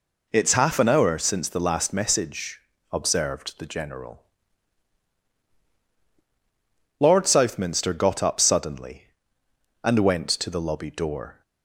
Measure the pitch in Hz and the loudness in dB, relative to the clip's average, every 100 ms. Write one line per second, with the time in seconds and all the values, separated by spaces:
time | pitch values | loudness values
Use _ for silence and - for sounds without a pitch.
0 | _ _ _ 110 - 127 147 - 113 147 | _ _ _ 0 2 2 2 2 4 4
1 | 98 80 - 95 - 90 87 85 - 98 | 2 0 -2 -4 -4 -2 0 0 -2 -4
2 | 101 - 80 - - - _ _ _ 85 | -2 -2 -2 -8 -12 -14 _ _ _ -6
3 | - 87 73 67 - - 80 87 76 65 | -2 -2 -2 -6 -12 -14 -10 -8 -8 -10
4 | 62 57 _ _ _ _ _ _ _ _ | -14 -18 _ _ _ _ _ _ _ _
5 | _ _ _ _ _ _ _ _ _ _ | _ _ _ _ _ _ _ _ _ _
6 | _ _ _ _ _ _ _ _ _ _ | _ _ _ _ _ _ _ _ _ _
7 | 147 185 185 151 120 - 90 - 95 82 | 6 6 6 4 4 0 -4 -2 -4 2
8 | 98 - 90 - - 90 80 69 62 65 | 0 2 -2 2 2 2 0 -12 -14 -18
9 | _ _ _ _ _ _ _ _ 117 117 | _ _ _ _ _ _ _ _ 0 4
10 | 95 87 73 - - 87 82 76 76 - | 4 2 -2 -6 -4 -6 -4 -6 -8 -6
11 | 80 73 55 - _ _ | -4 -4 -10 -18 _ _